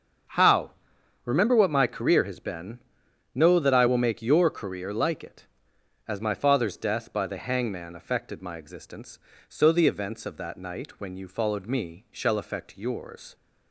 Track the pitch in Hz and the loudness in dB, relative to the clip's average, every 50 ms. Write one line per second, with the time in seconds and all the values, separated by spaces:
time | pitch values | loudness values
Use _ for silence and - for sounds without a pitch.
0 | _ _ _ _ _ _ - - 185 170 131 95 78 - _ _ _ _ _ _ | _ _ _ _ _ _ 0 4 6 6 6 4 0 -6 _ _ _ _ _ _
1 | _ _ _ _ _ 120 123 160 202 233 254 226 202 170 151 139 131 113 - - | _ _ _ _ _ 0 2 2 4 4 6 4 4 4 4 2 2 2 0 -2
2 | 113 143 175 151 95 101 90 - _ 104 87 82 85 101 120 120 _ _ _ _ | 2 4 4 4 2 0 -6 -8 _ -8 -8 -6 -8 -10 -12 -12 _ _ _ _
3 | _ _ _ _ _ _ _ 127 151 175 180 175 143 139 131 127 123 120 127 120 | _ _ _ _ _ _ _ 4 4 6 6 4 4 4 4 4 4 4 2 2
4 | 123 120 110 - 113 113 143 170 180 151 - - - 95 92 92 90 98 104 110 | 2 0 -2 -2 0 2 2 4 4 2 0 -4 -8 -6 -6 -6 -6 -6 -2 -2
5 | 131 165 165 - - - _ - _ _ _ _ _ _ _ _ _ _ _ _ | -2 -2 -2 -6 -10 -18 _ -20 _ _ _ _ _ _ _ _ _ _ _ _
6 | _ - 107 98 110 110 101 - - 143 139 131 120 101 - - - 104 107 117 | _ -8 -6 -4 -2 -4 -2 0 2 2 4 4 2 -2 -4 -4 -4 -4 -4 -4
7 | - - _ 107 98 87 95 90 - 127 127 127 123 110 98 90 85 85 87 85 | -6 -6 _ -4 -4 -2 -6 -8 -6 -4 -4 -2 -2 -4 -6 -8 -10 -10 -14 -14
8 | - - 127 117 - - 104 82 92 90 85 82 78 80 87 80 - _ 90 95 | -6 -4 -4 -4 -4 -8 -12 -10 -8 -10 -10 -10 -12 -14 -16 -16 -14 _ -14 -14
9 | 120 - - _ _ _ - - _ _ - - 147 156 165 170 165 135 92 85 | -14 -16 -20 _ _ _ -20 -20 _ _ 0 4 4 4 6 6 2 2 2 0
10 | 101 98 113 - - 101 80 78 87 85 - - 92 90 87 101 143 - - _ | -6 -6 -6 -8 -8 -10 -8 -8 -8 -8 -8 -8 -10 -8 -8 -8 -10 -12 -10 _
11 | 104 92 92 95 95 92 _ - 95 107 104 101 92 107 131 127 95 82 85 92 | -10 -8 -8 -8 -10 -8 _ -2 -2 0 -2 -2 -4 -4 -4 -4 -4 -6 -10 -16
12 | _ _ _ - - 120 110 104 - - - 92 - - - 98 101 123 123 87 | _ _ _ -2 0 0 0 0 -2 -4 -8 -8 -8 -12 -14 -8 -6 -6 -6 -6
13 | 76 76 - - - - - _ _ _ _ _ _ _ | -8 -12 -16 -16 -18 -20 -20 _ _ _ _ _ _ _